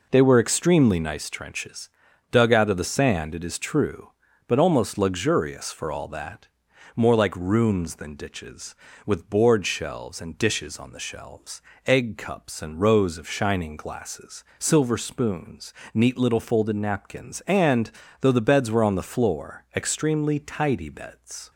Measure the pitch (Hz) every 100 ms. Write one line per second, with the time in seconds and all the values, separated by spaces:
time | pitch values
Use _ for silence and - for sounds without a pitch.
0 | _ 131 131 123 110 - 170 175 123 87
1 | 80 76 - - 78 - - - - _
2 | _ _ _ 123 117 113 104 90 85 -
3 | 139 90 78 82 85 - - - 95 71
4 | - _ _ _ _ 120 180 143 101 -
5 | 98 90 117 165 76 69 - - 78 73
6 | - 76 76 95 _ _ _ _ - -
7 | 117 113 101 90 90 110 113 95 82 -
8 | 76 73 73 - - - - - - -
9 | - 92 - 104 120 110 85 - 78 60
10 | 60 - 82 80 110 - 73 - 67 -
11 | - - - - - - _ - - 131
12 | 120 95 - 69 - - 80 78 104 110
13 | 92 82 - - 104 95 80 76 80 -
14 | - - - - _ _ - 160 123 110
15 | - - 117 85 - - - - - 110
16 | 123 123 123 113 - 113 107 104 104 101
17 | _ - - - - 196 160 123 110 -
18 | - _ 135 123 110 139 120 113 107 95
19 | - - 113 76 - - _ 98 - -
20 | 151 151 147 147 147 - 151 104 76 67
21 | 60 _ - - -